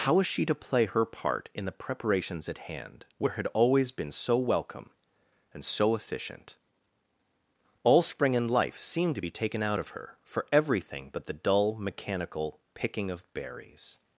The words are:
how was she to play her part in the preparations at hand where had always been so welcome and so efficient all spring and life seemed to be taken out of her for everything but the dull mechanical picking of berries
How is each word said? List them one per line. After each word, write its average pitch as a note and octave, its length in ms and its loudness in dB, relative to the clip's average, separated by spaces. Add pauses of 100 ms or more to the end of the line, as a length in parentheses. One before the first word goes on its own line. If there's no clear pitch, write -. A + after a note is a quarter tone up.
how C#3 100 4
was F#3 100 4
she - 220 -2
to D3+ 80 0
play A#2+ 320 2
her A2 200 2
part - 500 -4
in G2 100 -6
the F#2+ 80 -4
preparations F#2+ 760 -2
at D#2+ 100 -8
hand C2 460 -14 (120)
where - 160 -2
had G#2 160 -4
always B2+ 420 4
been D2 220 -6
so - 240 0
welcome A2+ 540 -2 (640)
and - 120 -10
so A2 320 2
efficient - 580 -10 (1300)
all C3+ 180 8
spring C3+ 360 0
and A#2+ 120 2
life A2 280 2
seemed E3 400 0
to G2 40 -4
be E2+ 120 -4
taken A2 320 -4
out G#2 180 0
of - 120 -6
her - 340 -14
for - 260 -4
everything G2 600 0
but - 140 -6
the D2+ 60 -8
dull G2+ 440 2
mechanical F2+ 840 -6 (160)
picking G#2 340 -4
of F2+ 260 -10
berries - 640 -12 (200)